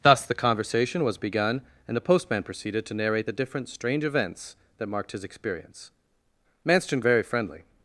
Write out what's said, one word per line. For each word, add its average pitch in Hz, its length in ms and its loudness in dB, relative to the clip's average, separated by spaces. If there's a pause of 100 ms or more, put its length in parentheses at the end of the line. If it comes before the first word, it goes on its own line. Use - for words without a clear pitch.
Thus 139 240 8
the - 80 -4
conversation 117 680 0
was 113 140 -2
begun, 110 440 -2 (260)
and 117 80 -6
the 117 60 -2
postman 165 420 2
proceeded 107 440 -6
to - 60 -10
narrate 110 340 -2
the 113 80 -6
different 127 340 -6
strange 139 360 -4
events 135 520 -4 (220)
that 110 100 -6
marked 101 240 -6
his 98 120 -8
experience. - 680 -10 (720)
Manston 160 360 2
very 117 220 4
friendly. 98 440 -4 (180)